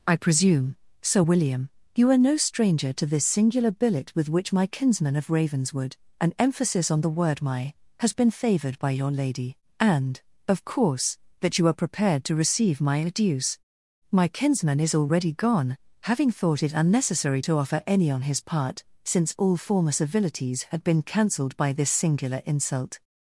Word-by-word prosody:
"I 175 - +5
presume, 160 -5 +3 0.3
Sir 200 - +4
William, 150 -7 +2 0.2
you 240 +2 +4
are 265 - +6
no 265 +4 +5
stranger 170 - +1
to 160 - -3
this 150 -2 +1
singular 225 +2 +3
billet 200 - -2
with 160 -2 -1
which 180 +6 -1
my 190 0 +3
kinsman 190 - 0
of 150 0 -4
Ravenswood 140 -4 -2 0.2
(an 170 +1 +1
emphasis 235 -8 +1
on 155 -1 +1
the 165 - 0
word 160 -2 -1
'my') 135 0 -4 0.2
has 230 -3 0
been 235 +1 +3
favoured 180 - -2
by 140 -2 -2
your 135 +1 -2
lady; 130 -1 -5 0.2
and, 135 -12 +1 0.3
of 195 -4 0
course, 165 - 0 0.2
that 180 +1 0
you 170 - +4
are 165 - +4
prepared 170 -2 -1
to 165 - -2
receive 160 - +2
my 145 -1 0
adieus. 170 -4 -1 0.5
My 180 -3 +3
kinsman 200 - +1
is 160 +1 +1
already 160 +2 +1
gone, 145 - 0 0.3
having 245 +5 +1
thought 165 -8 -1
it 150 - 0
unnecessary 155 - +1
to 160 +3 0
offer 150 +2 -2
any 190 -6 +2
on 130 -1 -2
his 140 -1 -2
part, 145 -10 -5 0.2
since 170 -4 0
all 190 -3 +2
former 170 -4 0
civilities 140 -5 -1
had 165 0 -7
been 165 -3 +3
cancelled 155 -6 -1
by 145 -2 0
this 145 0 -1
singular 135 -6 0
insult." 140 -3 -3
160 Hz, 175 wpm, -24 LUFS, 140-195 Hz, 0.5 s, are